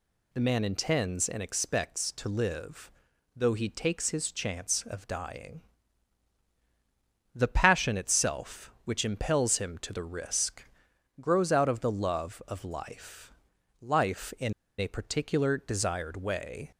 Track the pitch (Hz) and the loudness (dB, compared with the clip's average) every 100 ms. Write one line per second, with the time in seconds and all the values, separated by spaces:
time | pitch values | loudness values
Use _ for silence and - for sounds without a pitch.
0 | _ _ _ 123 123 120 104 95 - 156 | _ _ _ 0 2 4 2 0 2 2
1 | 92 90 - - 95 - - 113 80 - | 2 -2 -2 -2 -4 -4 0 0 -2 -4
2 | - - 110 104 107 78 50 - - _ | -6 -4 -4 0 0 -2 -8 -14 -20 _
3 | _ _ _ 120 120 110 113 - 165 170 | _ _ _ 2 2 4 -2 0 -2 0
4 | - 156 - - 107 87 98 - - 101 | -2 -2 -4 -4 -4 -4 -2 -4 -2 -10
5 | - 87 87 - - 165 - _ _ _ | -6 -6 -6 -10 -12 -16 -18 _ _ _
6 | _ _ _ _ _ _ _ _ _ _ | _ _ _ _ _ _ _ _ _ _
7 | _ _ _ 123 120 - 185 180 - 101 | _ _ _ 0 2 8 8 8 4 0
8 | - - 98 71 - - - _ - 113 | 2 2 2 -2 -10 -14 -20 _ -6 -2
9 | 117 101 - 151 120 - 92 85 - 90 | -2 -2 2 2 4 0 -2 -6 -8 -6
10 | 85 87 80 - - - - _ _ _ | -6 -8 -4 -2 -2 -6 -20 _ _ _
11 | _ - 135 180 175 147 139 117 120 101 | _ -6 2 4 6 4 4 2 0 2
12 | 98 85 85 - - 98 92 78 - - | 0 0 -2 -10 -10 -8 -6 -8 -8 -14
13 | - - - - _ _ _ _ 120 151 | -16 -18 -20 -20 _ _ _ _ 0 2
14 | 101 92 - - 120 107 _ - 98 - | 2 0 -8 -4 -4 -4 _ -4 -4 -4
15 | - - 147 156 139 135 - 104 95 87 | -4 -4 0 2 2 0 -2 0 0 0
16 | 80 92 98 90 80 62 - | -6 -6 -2 -2 -4 -10 -12